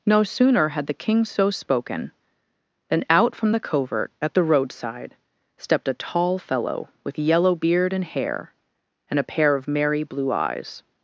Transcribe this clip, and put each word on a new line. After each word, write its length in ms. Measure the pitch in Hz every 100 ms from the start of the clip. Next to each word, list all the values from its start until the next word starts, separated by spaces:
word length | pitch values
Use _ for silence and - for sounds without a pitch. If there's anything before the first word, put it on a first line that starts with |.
No 180 | - 214
sooner 460 | 208 - 254 233 156
had 180 | 147 143
the 60 |
King 320 | - - 226
so 240 | 220 - 196
spoken, 600 | 196 - 127 - 85 - _ _ _ _ _ _ _ _
than 160 | 165 -
out 260 | 170 240
from 180 | - 214
the 80 | 220
covert 520 | - 147 131 110 - _
at 140 | 156
the 80 | 180
roadside 760 | 160 147 131 - 117 123 - _ _ _ _ _
stepped 320 | - 151 -
a 60 |
tall 440 | 127 - 170 180 185
fellow 500 | - 131 110 - - _
with 140 | 139 147
yellow 360 | 151 165 185
beard 380 | 170 165 175 185
and 120 | 190
hair 500 | 180 143 104 57 - _ _ _ _ _ _
and 100 | 147
a 40 |
pair 320 | 135 - 151 139
of 120 | 131
merry 340 | 147 147 151
blue 300 | 156 139 135
eyes. 500 | 95 73 - - - _ _